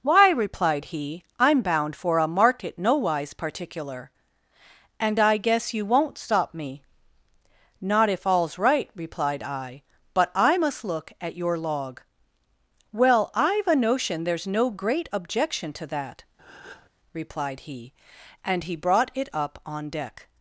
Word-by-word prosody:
"Why," 380 Hz, +7 st, +9 dB
replied 175 Hz, -, 0 dB
he, 155 Hz, +1 st, -8 dB
"I'm 265 Hz, +3 st, +6 dB
bound 155 Hz, -7 st, 0 dB
for 165 Hz, 0 st, 0 dB
a 155 Hz, -, +2 dB
market 220 Hz, +5 st, +2 dB
nowise 175 Hz, -, 0 dB
particular; 155 Hz, -5 st, -8 dB, 0.9 s
and 220 Hz, 0 st, 0 dB
I 215 Hz, 0 st, +5 dB
guess 230 Hz, +2 st, 0 dB
you 215 Hz, -2 st, -2 dB
won't 270 Hz, +8 st, +2 dB
stop 205 Hz, -6 st, 0 dB
me." 140 Hz, -3 st, -9 dB, 1.0 s
"Not 210 Hz, +3 st, +3 dB
if 190 Hz, -1 st, -2 dB
all's 180 Hz, -4 st, +1 dB
right," 255 Hz, +8 st, +2 dB
replied 155 Hz, -5 st, -4 dB
I; 135 Hz, -1 st, -8 dB, 0.3 s
"but 180 Hz, -1 st, +3 dB
I 300 Hz, -, +5 dB
must 305 Hz, -8 st, -1 dB
look 165 Hz, -6 st, -6 dB
at 170 Hz, 0 st, -7 dB
your 175 Hz, -1 st, -1 dB
log." 145 Hz, -5 st, -5 dB, 0.9 s
"Well, 235 Hz, -1 st, +4 dB
I've 370 Hz, -, +1 dB
a 330 Hz, -, +5 dB
notion 225 Hz, -, 0 dB
there's 175 Hz, +1 st, -2 dB
no 225 Hz, +6 st, +1 dB
great 230 Hz, -, -2 dB
objection 205 Hz, -, -2 dB
to 155 Hz, +2 st, -10 dB
that," 140 Hz, -4 st, -7 dB, 0.9 s
replied 145 Hz, -4 st, -7 dB
he; 130 Hz, -3 st, -13 dB, 0.5 s
and 185 Hz, -3 st, -1 dB
he 175 Hz, 0 st, -5 dB
brought 185 Hz, +10 st, +2 dB
it 270 Hz, 0 st, -4 dB
up 150 Hz, -1 st, -4 dB
on 150 Hz, -1 st, -8 dB
deck. 150 Hz, -1 st, -9 dB
180 Hz, 145 wpm, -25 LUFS, 155-230 Hz, 1.0 s, Why